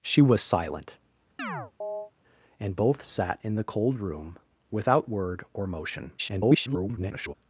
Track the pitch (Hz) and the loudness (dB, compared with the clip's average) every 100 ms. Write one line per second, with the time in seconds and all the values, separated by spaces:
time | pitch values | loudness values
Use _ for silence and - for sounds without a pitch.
0 | - - 139 113 - 95 80 76 - - | 4 6 8 8 6 2 0 -8 -12 -20
1 | _ _ _ - 233 185 196 _ 208 214 | _ _ _ -12 -8 -8 -10 _ -8 -8
2 | 214 _ _ _ _ _ 101 92 113 139 | -10 _ _ _ _ _ -6 0 2 2
3 | - - 98 - 110 107 107 107 117 127 | -2 -2 -2 -4 -2 -2 -2 0 0 0
4 | 98 76 78 87 _ _ _ 107 113 139 | -6 -8 -12 -16 _ _ _ -4 2 2
5 | 131 104 92 90 - - 95 82 - - | 2 -4 -4 -6 -10 -8 -6 -6 -8 -10
6 | - - - 98 107 151 - 135 98 117 | -12 -10 -6 0 6 6 4 -2 -2 -4
7 | 98 - - - | -6 -6 -10 -12